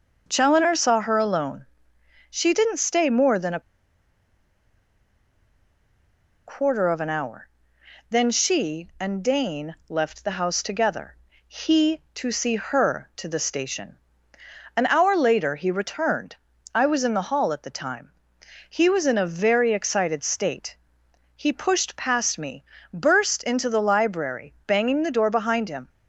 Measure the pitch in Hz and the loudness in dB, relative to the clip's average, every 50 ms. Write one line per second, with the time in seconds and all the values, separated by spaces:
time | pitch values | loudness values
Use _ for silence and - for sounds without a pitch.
0 | _ _ _ _ _ _ - - 262 277 302 320 330 339 339 311 - 254 233 220 | _ _ _ _ _ _ 0 2 4 6 6 6 4 4 2 2 2 2 2 2
1 | 208 226 220 220 220 214 190 165 147 135 139 - - _ _ _ _ _ _ _ | 2 0 0 2 2 2 0 0 -2 -2 -6 -10 -16 _ _ _ _ _ _ _
2 | _ _ _ - _ _ - - - 339 339 370 453 453 415 - - - - 339 | _ _ _ -20 _ _ -8 -2 0 2 2 4 2 2 0 -2 -4 0 0 2
3 | 339 285 233 233 277 269 220 190 170 175 175 175 _ _ _ _ _ _ _ _ | 2 4 4 4 4 4 2 2 0 -4 -4 -6 _ _ _ _ _ _ _ _
4 | _ _ _ _ _ _ _ _ _ _ _ _ _ _ _ _ _ _ _ _ | _ _ _ _ _ _ _ _ _ _ _ _ _ _ _ _ _ _ _ _
5 | _ _ _ _ _ _ _ _ _ _ _ _ _ _ _ _ _ _ _ _ | _ _ _ _ _ _ _ _ _ _ _ _ _ _ _ _ _ _ _ _
6 | _ _ _ _ _ _ _ _ _ - - - 277 277 262 220 185 175 170 160 | _ _ _ _ _ _ _ _ _ -20 -6 -2 0 0 2 2 2 2 2 0
7 | 160 156 156 156 143 120 107 - - _ _ _ _ _ _ _ _ - - - | -2 -2 -2 -2 -4 -6 -8 -14 -20 _ _ _ _ _ _ _ _ -20 -20 -20
8 | _ _ 226 233 240 240 233 - - - 370 320 202 156 156 165 170 - - - | _ _ 0 2 2 2 0 0 0 0 0 0 0 -2 -6 -8 -12 -16 -12 -8
9 | 185 196 196 196 185 247 269 285 262 196 151 147 147 156 160 _ _ _ 165 160 | -6 -4 -4 -2 0 0 0 0 0 -2 -4 -6 -8 -10 -12 _ _ _ -2 -2
10 | 156 - - - _ 202 185 185 180 175 175 - - - 202 208 226 214 180 - | -2 -2 -4 -8 _ -6 -4 -2 -4 -2 -2 -4 -6 -6 -2 0 0 0 0 -4
11 | - - - _ _ _ _ _ _ _ - - - - 320 320 311 311 320 - | -12 -14 -20 _ _ _ _ _ _ _ -18 -8 0 2 4 4 4 2 0 -4
12 | _ _ _ - - 247 220 - - 240 226 208 - - - 277 233 165 139 147 | _ _ _ -8 -6 -6 -4 -2 -2 -2 -4 -4 -4 -2 2 2 2 2 0 -4
13 | 135 _ _ - - 160 160 156 - - - 139 131 131 - - 101 - - _ | -10 _ _ -12 -8 -6 -6 -4 -6 -4 -6 -6 -6 -6 -8 -10 -12 -16 -18 _
14 | _ _ _ _ _ _ _ _ - - - - - - _ 233 247 - 277 311 | _ _ _ _ _ _ _ _ -20 -20 -20 -20 -20 -6 _ -2 0 2 4 4
15 | 349 392 403 370 277 233 226 214 156 143 143 151 185 185 180 196 202 - - - | 4 4 4 4 4 4 4 2 2 -2 -4 -2 -2 -2 -2 -2 -4 -6 -6 -4
16 | 320 302 180 120 95 90 - _ _ _ _ _ _ - - 226 262 294 302 277 | -2 -2 -2 -2 -6 -12 -20 _ _ _ _ _ _ -4 0 0 2 2 2 0
17 | 254 240 220 196 185 - 269 294 254 170 151 - - 135 - - - 131 127 120 | 0 0 0 -2 -2 -2 0 0 0 0 -2 -4 -8 -14 -12 -10 -8 -8 -10 -10
18 | - _ _ _ _ _ _ _ - - - - - _ - - 330 359 392 392 | -14 _ _ _ _ _ _ _ -20 -20 -20 -20 -20 _ 0 2 4 4 4 2
19 | 311 285 233 208 185 175 165 170 196 226 233 240 240 233 214 196 - - - 208 | 2 2 2 2 0 -2 -2 0 2 4 4 4 4 2 0 0 -2 -2 -2 0
20 | 185 165 156 147 - - - - 208 170 131 - - - - _ _ _ _ _ | 0 0 -2 -4 -4 -6 -4 -2 -2 -4 -4 -4 -12 -16 -18 _ _ _ _ _
21 | _ _ _ _ _ _ _ _ - 294 - - - 381 381 - - - - - | _ _ _ _ _ _ _ _ -4 -4 -4 0 0 0 0 0 -2 -6 -8 -8
22 | - 262 247 240 220 - - - 151 139 120 - _ _ - - - _ - 175 | -4 -2 -2 0 -2 -4 -6 -6 -8 -10 -10 -14 _ _ -20 -20 -20 _ -12 0
23 | 156 294 359 403 415 - - - - - 240 254 254 247 226 220 214 208 202 208 | 2 4 4 4 2 0 -4 -4 -2 -2 -2 -2 -2 0 0 0 2 4 4 4
24 | 226 220 185 170 151 131 127 117 123 143 _ _ _ - 202 202 220 247 269 294 | 2 0 0 -4 -6 -6 -6 -8 -12 -18 _ _ _ 0 0 2 2 2 0 0
25 | 311 339 247 233 220 214 208 233 208 226 226 233 220 175 151 135 127 _ _ _ | 0 0 0 2 2 2 2 0 0 0 0 0 -2 -4 -8 -10 -12 _ _ _
26 | _ | _